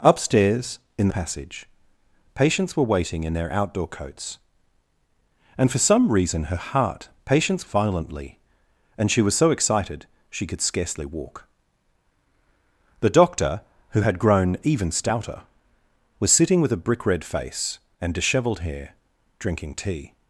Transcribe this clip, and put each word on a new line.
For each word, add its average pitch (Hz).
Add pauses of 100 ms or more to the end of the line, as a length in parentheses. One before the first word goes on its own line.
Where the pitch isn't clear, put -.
Upstairs 120 (180)
in 98
passage 80 (680)
patients 156
were 131
waiting 87
in 80
their 82
outdoor 92
coats. - (1200)
And 131
for 131
some 214
reason 87
her 87
heart 123 (140)
patients 160
violently, 90 (580)
and 107
she 120
was 101
so 160
excited 101 (240)
she -
could 82
scarcely 80
walk. 71 (1500)
The 110
doctor, 104 (260)
who 107
had 95
grown 95
even 107
stouter, - (760)
was 98
sitting 170
with 135
a 92
brick 117
red 87
face - (200)
and 90
dishevelled 117
hair, 71 (440)
drinking 80
tea. 82 (160)